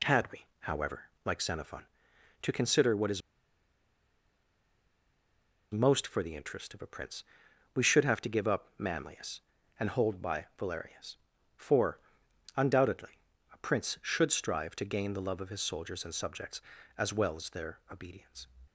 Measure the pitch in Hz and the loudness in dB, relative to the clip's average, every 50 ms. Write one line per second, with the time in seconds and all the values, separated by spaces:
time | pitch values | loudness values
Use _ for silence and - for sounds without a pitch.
0 | - - 143 120 110 - - - - _ _ _ - - 80 73 73 71 69 - | 2 4 4 2 2 0 -12 -16 -18 _ _ _ -6 -4 -2 -2 -2 -4 -4 -10
1 | - _ _ _ _ 95 90 - - - 87 80 76 - - - - _ _ _ | -14 _ _ _ _ -4 -2 -2 -2 -4 -4 -4 -6 -10 -12 -16 -16 _ _ _
2 | _ _ _ _ - _ _ _ - - - - 123 - - - 135 123 110 101 | _ _ _ _ -20 _ _ _ -4 -4 0 0 2 4 6 6 6 6 6 4
3 | 107 101 101 90 - _ _ _ _ _ _ _ _ _ _ _ _ _ _ _ | 2 2 0 -2 -6 _ _ _ _ _ _ _ _ _ _ _ _ _ _ _
4 | _ _ _ _ _ _ _ _ _ _ _ _ _ _ _ _ _ _ _ _ | _ _ _ _ _ _ _ _ _ _ _ _ _ _ _ _ _ _ _ _
5 | _ _ _ _ _ _ _ _ _ _ _ _ _ _ 107 107 120 139 139 - | _ _ _ _ _ _ _ _ _ _ _ _ _ _ 0 4 6 6 6 4
6 | - - - 113 87 82 80 73 - - - - - - - - - - - - | 0 -2 -4 -2 -2 -2 -8 -10 -10 -10 -12 -12 -12 -14 -12 -14 -14 -12 -10 -10
7 | 65 - - - - _ - - - - _ _ _ _ _ 135 120 - - 151 | -10 -10 -10 -14 -14 _ -20 -20 -20 -20 _ _ _ _ _ 2 4 8 6 6
8 | 143 143 113 - - 107 110 110 101 110 101 - - _ _ - - 95 85 76 | 6 6 2 2 0 0 0 0 2 2 0 0 -2 _ _ -4 -2 -2 -2 -4
9 | 67 76 76 - - - - - _ _ _ _ _ _ _ - 113 101 - 127 | -6 -10 -14 -14 -12 -12 -12 -12 _ _ _ _ _ _ _ -4 -4 -2 2 2
10 | 117 110 98 90 90 90 80 78 - _ _ - - 92 85 80 - - - - | 2 2 0 -2 -4 -4 -4 -4 -4 _ _ -6 -4 -4 -4 -6 -8 -12 -16 -18
11 | - - - _ _ _ _ _ _ _ _ _ - - 147 127 107 82 - - | -18 -18 -18 _ _ _ _ _ _ _ _ _ 0 4 4 4 4 2 -2 -6
12 | _ _ _ _ _ _ _ _ _ - _ 131 139 139 135 131 135 117 95 - | _ _ _ _ _ _ _ _ _ -6 _ 0 2 4 6 6 6 4 2 -4
13 | - - - _ _ _ _ _ _ _ - _ - - 147 113 - - - - | -8 -18 -20 _ _ _ _ _ _ _ -20 _ -2 0 0 0 0 -4 -8 -6
14 | - - - - 165 147 - - - 113 90 78 78 85 - - 104 104 107 101 | -4 -4 2 2 2 2 2 -2 0 -2 -2 -2 -4 -6 -6 -6 -4 -2 -2 -2
15 | 101 101 101 98 95 95 95 87 98 92 104 95 - - 92 82 82 - 90 - | -2 -2 -4 -4 -2 -4 -4 -4 -6 -8 -6 -4 -4 -4 -4 -6 -6 -8 -8 -8
16 | - 85 82 - - 85 - - 90 - - - _ - - - - - _ - | -8 -8 -6 -6 -6 -6 -6 -8 -10 -10 -10 -14 _ -16 -20 -20 -20 -18 _ -2
17 | 107 101 107 107 104 87 78 82 - - - 90 80 80 80 - _ - - - | -2 0 2 2 2 2 0 -4 -10 -8 -8 -6 -8 -8 -10 -14 _ -16 -14 -14
18 | 90 87 87 98 - _ _ - - - - - - - | -12 -14 -16 -18 -20 _ _ -18 -18 -18 -20 -20 -20 -20